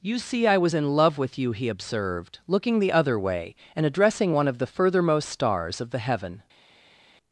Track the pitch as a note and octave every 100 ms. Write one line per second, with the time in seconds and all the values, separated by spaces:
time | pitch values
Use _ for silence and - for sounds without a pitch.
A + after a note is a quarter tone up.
0 | F#3+ A#3+ - B3 A3+ G3 F3 D#3+ D3 D3
1 | D#3+ C#3+ C3 - B2 A2 B2 G2 - A2+
2 | G2 F2 F2 - - G3 A#3+ A3+ G3 E3
3 | C#3 A2+ F#2+ F2+ F2 - - - D#3 D#3
4 | G#3 - F#3+ D3 C#3+ B2 B2+ - F#3 F#3
5 | F3 D3+ - - A#2+ F#2 E2+ - A#2+ C3
6 | A2+ A2+ F#2 F#2 _ _ _ _ _ _
7 | _ _ _